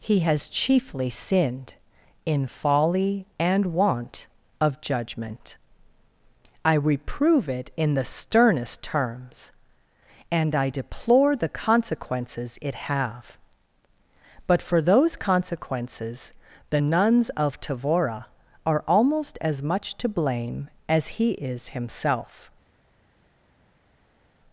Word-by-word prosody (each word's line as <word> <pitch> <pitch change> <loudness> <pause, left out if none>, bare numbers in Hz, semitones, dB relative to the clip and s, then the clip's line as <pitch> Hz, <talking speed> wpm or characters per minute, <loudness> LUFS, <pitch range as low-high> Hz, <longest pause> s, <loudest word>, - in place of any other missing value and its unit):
He 210 -3 +3
has 155 -3 +1
chiefly 245 - +1
sinned 130 - 0 0.5
in 145 -4 0
folly 180 +9 +1
and 185 +4 +2
want 175 -9 0 0.3
of 150 -2 +1
judgment. 115 -4 -6 1.1
I 160 0 +5
reprove 155 - +2
it 125 -1 -5
in 155 -2 +1
the 135 -2 0
sternest 215 - +3
terms, 125 -3 -4 0.8
and 160 -2 +1
I 135 -2 +2
deplore 240 - +3
the 250 - -2
consequences 125 - -2
it 140 -2 -5
have. 125 -5 -4 1.1
But 180 -1 +4
for 170 -2 +1
those 265 - +5
consequences 130 - -3 0.3
the 150 -1 +1
nuns 205 +11 +4
of 150 -2 -1
Tavora 140 -3 -1 0.4
are 155 -2 +1
almost 285 +8 +3
as 150 -4 -2
much 175 +7 -2
to 245 - -1
blame 140 - -3 0.2
as 160 +6 +1
he 230 +1 +3
is 125 -3 -6
himself. 120 -3 -3
150 Hz, 105 wpm, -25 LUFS, 130-190 Hz, 1.1 s, I